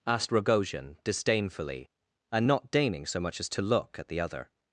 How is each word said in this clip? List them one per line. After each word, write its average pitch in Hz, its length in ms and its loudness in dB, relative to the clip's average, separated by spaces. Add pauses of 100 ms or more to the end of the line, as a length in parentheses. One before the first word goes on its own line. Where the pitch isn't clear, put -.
asked 117 260 0
Rogojin, 101 720 2
disdainfully, 92 800 -2 (460)
and 113 160 2
not 139 240 2
deigning 101 360 0
so - 140 -4
much 87 200 -4
as - 100 -6
to 98 120 -2
look 104 360 0
at 76 100 -12
the 82 120 -2
other. 73 300 -6 (220)